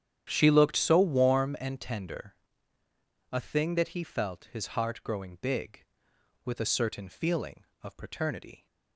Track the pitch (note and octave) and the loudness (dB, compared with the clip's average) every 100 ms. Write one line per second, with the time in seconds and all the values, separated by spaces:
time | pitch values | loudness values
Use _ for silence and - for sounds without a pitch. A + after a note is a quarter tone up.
0 | _ _ - - D3+ D3+ D3 - - E3 | _ _ -8 4 6 8 6 2 4 4
1 | F#3+ C3 B2+ C3 C3+ C#3+ C3+ C3+ - A2 | 6 4 4 4 0 -4 -6 -8 -6 -6
2 | F2+ D2+ G2+ _ _ _ _ _ _ _ | -6 -10 -12 _ _ _ _ _ _ _
3 | _ _ _ B2+ - D3 D#3+ E3+ E3 F3 | _ _ _ -8 -2 -2 0 0 -2 -4
4 | E3 - G2+ F2+ - A2+ - - A2+ A#2 | -6 -4 -4 -6 -10 -8 -4 -4 -4 -4
5 | - G#2 F#2+ F2+ B2+ B2+ - - _ _ | -6 -6 -6 -6 -4 -4 -4 -16 _ _
6 | _ _ _ _ - A#2+ A2+ - A2+ - | _ _ _ _ -8 -4 -2 0 -2 -2
7 | G2 - D#3+ E3+ D#2 - _ _ G2+ - | -12 -4 -2 -2 -4 -12 _ _ -14 -12
8 | G#2+ - D#3 A2 - - _ _ _ | -14 -6 -4 -4 -12 -20 _ _ _